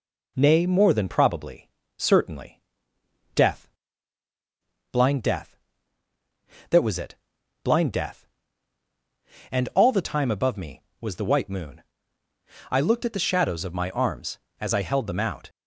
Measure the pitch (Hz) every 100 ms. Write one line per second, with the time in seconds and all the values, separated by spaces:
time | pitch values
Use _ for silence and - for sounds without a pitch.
0 | _ _ _ - 143 160 180 185 208 107
1 | 95 - 135 76 73 64 _ _ _ _
2 | - 190 - 76 - _ _ _ _ _
3 | _ _ _ - 117 - _ _ _ _
4 | _ _ _ _ _ _ _ _ _ 120
5 | 131 139 113 82 - _ _ _ _ _
6 | _ _ _ _ _ - - 170 117 87
7 | - - _ _ _ _ 123 151 151 90
8 | 78 - _ _ _ _ _ _ _ _
9 | _ _ _ - - 131 127 - 240 214
10 | - 151 135 101 131 101 80 64 _ _
11 | 113 90 98 143 - 95 76 69 _ _
12 | _ _ _ _ _ - - 135 160 233
13 | 233 180 - 180 143 85 87 87 90 -
14 | 123 69 - - _ _ 107 104 87 139
15 | 107 90 107 76 - _